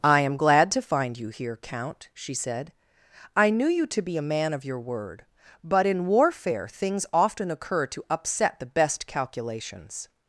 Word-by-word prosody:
"I 145 0 +8
am 140 0 -1
glad 155 +4 +7
to 260 - +2
find 135 - -2
you 110 -2 -8
here, 115 +1 -8
Count," 110 - -10
she - - -9
said. - - -4 0.6
"I 210 0 +7
knew 240 +7 +2
you 335 -2 +2
to 215 - -1
be 180 -3 -6
a 155 - -1
man 155 +1 -1
of 140 -1 -7
your 130 -2 -6
word, 120 -4 -9 0.4
but 190 +3 +3
in 185 -2 +1
warfare 270 - +3
things 195 -1 -3
often 185 +3 +2
occur 160 - -2
to - - -10
upset - - 0
the 130 - -9
best 155 +4 +1
calculations." 120 -5 -7
155 Hz, 180 wpm, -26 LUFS, 130-195 Hz, 0.6 s, I